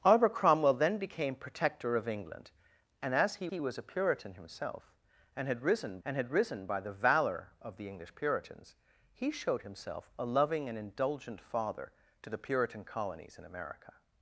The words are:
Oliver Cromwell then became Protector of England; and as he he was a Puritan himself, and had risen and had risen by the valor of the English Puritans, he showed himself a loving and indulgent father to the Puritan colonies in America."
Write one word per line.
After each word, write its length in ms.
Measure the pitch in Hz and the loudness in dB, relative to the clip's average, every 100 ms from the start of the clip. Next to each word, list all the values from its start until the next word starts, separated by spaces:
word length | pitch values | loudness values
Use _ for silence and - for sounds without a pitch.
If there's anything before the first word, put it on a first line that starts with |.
Oliver 260 | 185 233 226 | 8 8 8
Cromwell 440 | - 180 156 147 | 6 6 8 6
then 240 | 127 156 208 | 6 2 2
became 380 | 196 - 139 | -6 -2 -4
Protector 600 | 131 131 - 160 - 120 | -2 -10 -2 -2 0 0
of 120 | 117 110 | 0 0
England; 420 | 107 82 - - _ _ _ _ _ | -4 -6 -12 -14 _ _ _ _ _
and 100 | 139 | 0
as 220 | 131 202 | 2 2
he 160 | - 175 | 0 -6
he 160 | 175 | -2
was 160 | 139 120 | -4 -4
a 60 | |
Puritan 500 | - 185 190 147 101 | -6 -2 0 0 -4
himself, 600 | 92 85 - 143 - - _ _ _ _ - | -14 -16 -8 -8 -8 -16 _ _ _ _ -6
and 100 | 135 | -4
had 160 | 120 | 0
risen 360 | 131 131 117 92 131 | 2 0 0 -6 -4
and 100 | 139 | -4
had 160 | 120 | 0
risen 360 | 151 - 110 95 | 0 0 -4 -4
by 140 | 98 | -4
the 120 | 101 | -4
valor 640 | 98 123 151 131 87 92 _ | 2 4 4 2 -2 -8 _
of 180 | 117 95 | -14 -10
the 120 | 101 | -10
English 240 | 95 82 | -10 -14
Puritans, 600 | - 147 117 - - - _ _ _ _ | -4 -2 -2 -4 -18 -20 _ _ _ _
he 200 | _ 277 | _ -6
showed 320 | 302 - 123 | -2 -2 -2
himself 480 | 101 95 - 82 - - | -4 -12 -8 -10 -10 -6
a 60 | 123 | 0
loving 440 | 127 151 160 135 | 4 4 0 -4
and 80 | 113 | -6
indulgent 640 | 104 - 135 147 127 98 | -8 -2 -2 -2 -8 -14
father 500 | - 120 107 87 67 _ _ _ | -4 -2 -2 -6 -12 _ _ _
to 80 | - | -10
the 80 | 107 | -10
Puritan 460 | - 131 120 110 | -2 0 0 -4
colonies 560 | 101 117 101 80 - - | -8 -6 -6 -6 -14 -18
in 40 | |
America." 500 | 82 90 78 - - _ _ _ | -14 -10 -10 -12 -16 _ _ _